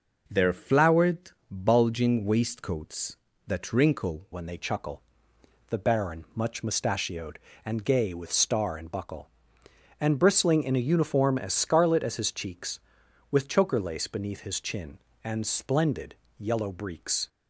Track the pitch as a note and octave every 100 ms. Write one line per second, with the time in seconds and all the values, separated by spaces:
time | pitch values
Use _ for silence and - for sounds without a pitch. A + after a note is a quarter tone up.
0 | _ _ _ G2 F#2 F2+ - C3+ D#3+ E3
1 | F3 F3 - _ _ F#2+ F#2+ A#2+ A#2 A2+
2 | A#2+ A#2+ G2+ A2+ A#2 - - D#2+ D#2 -
3 | - - _ _ - F#2 - A2+ D#3 -
4 | F#2 D#2 F#2+ F2+ E2+ F2 - G#2 E2 D2
5 | _ _ _ _ _ _ _ A2 A#2 A2+
6 | F#2 E2 - A2+ A2+ - A2+ - A#2 G2
7 | - E2 D#2+ - - - A2 A2+ G2+ C3
8 | G#2 F2 E2+ - - A2 G2+ D#2+ D#2+ F#2+
9 | - D#2 - _ _ _ - _ _ _
10 | D3+ C#3 F3+ - E3+ D#3 C3 C3 B2 E3+
11 | D3+ C#3+ C3+ C3 - - - D#3+ E3+ E3
12 | A#2 - G#2+ - G2+ F2 - - _ _
13 | _ _ _ C#3+ C3+ - F#3+ A#2+ F#2 D#2+
14 | - G2+ G2+ F#2+ G2+ - - G#2 D#2 -
15 | _ _ A2+ A2 G#2+ - - D3 D#3+ F#2+
16 | C#2 - _ _ G#2+ A2+ G2+ F#2 G2+ E2
17 | - - - _